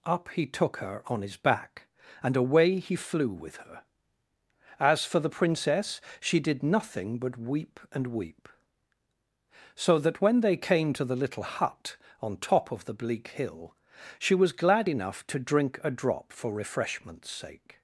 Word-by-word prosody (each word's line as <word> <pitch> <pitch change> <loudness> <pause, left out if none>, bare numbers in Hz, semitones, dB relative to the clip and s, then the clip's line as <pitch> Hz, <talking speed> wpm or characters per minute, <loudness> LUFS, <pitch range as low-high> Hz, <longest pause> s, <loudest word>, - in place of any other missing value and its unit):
Up 175 +1 -1
he 165 -4 -2
took 150 +1 -1
her 100 +2 -8
on 120 -4 -3
his 100 -2 -9
back - - 0 0.4
and 125 +1 +1
away 165 +9 +6
he 180 +1 -3
flew 160 -5 -1
with 90 -5 -12
her. - - -18 1.0
As 155 - +5
for 175 - +2
the 160 0 -1
princess, 165 +4 0 0.2
she 175 -4 +2
did 150 -4 -1
nothing 120 - -1
but 125 0 -5
weep 135 +7 -5
and 130 -3 -3
weep, 110 -9 -8 1.3
so 170 -3 +5
that 165 +4 0
when 220 +5 +6
they 200 -6 +4
came 160 -5 +3
to 140 +2 -2
the 130 0 -2
little 130 0 -3
hut - - -4 0.2
on - - -6
top - - +2
of - - -8
the - - -8
bleak 115 +1 -5
hill, - - -8 0.4
she - - +3
was 190 -2 +6
glad 195 +5 +4
enough 105 - -3
to 145 - -3
drink 140 +1 +1
a 155 - 0
drop 125 +1 -3
for 120 -3 -6
refreshment's 105 -1 -5
sake. - - -12
145 Hz, 170 wpm, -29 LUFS, 125-175 Hz, 1.3 s, away